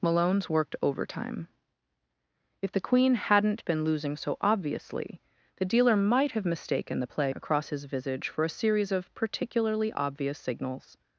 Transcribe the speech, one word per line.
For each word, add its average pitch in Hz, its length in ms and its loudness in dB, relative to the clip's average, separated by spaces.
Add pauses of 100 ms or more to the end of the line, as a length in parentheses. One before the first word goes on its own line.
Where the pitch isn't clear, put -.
Malone's 175 480 2
worked 160 320 0
overtime. - 640 -4 (1120)
If 196 100 -4
the - 80 2
Queen 254 360 6
hadn't 208 500 2
been 156 180 0
losing 151 320 0
so - 260 -4
obviously, - 800 -2 (360)
the 190 80 0
dealer 233 300 4
might 233 360 2
have 208 140 -4
mistaken 147 540 -2
the 127 80 -2
play 135 300 -2
across - 340 -2
his 143 160 -6
visage 135 440 -4
for 156 140 -2
a 165 60 0
series 208 420 -2
of 185 220 -4
particularly 220 800 -2
obvious 139 460 -2
signals. 131 580 -6 (200)